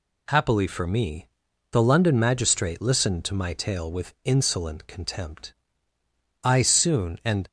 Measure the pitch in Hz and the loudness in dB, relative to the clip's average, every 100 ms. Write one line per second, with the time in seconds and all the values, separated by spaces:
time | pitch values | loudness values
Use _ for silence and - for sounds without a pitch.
0 | _ _ - 147 - 107 95 - 87 110 | _ _ -2 0 2 0 0 -4 -2 -2
1 | 98 76 - _ _ _ _ 120 117 151 | -2 -6 -16 _ _ _ _ 2 4 4
2 | 180 123 117 127 110 - 90 82 113 131 | 4 4 2 2 0 0 -2 -4 -2 0
3 | 110 87 - 98 87 82 - 92 80 90 | 0 -2 -4 -4 -4 -6 -6 -4 -6 -6
4 | - _ - 135 127 95 82 78 - - | -8 _ 0 2 2 -2 -6 -8 -14 -10
5 | 82 - 82 78 - _ _ _ _ _ | -10 -8 -10 -12 -18 _ _ _ _ _
6 | _ _ _ _ 127 127 117 - 175 139 | _ _ _ _ 2 4 4 4 4 0
7 | 87 85 117 101 92 | -2 -4 -2 -2 -2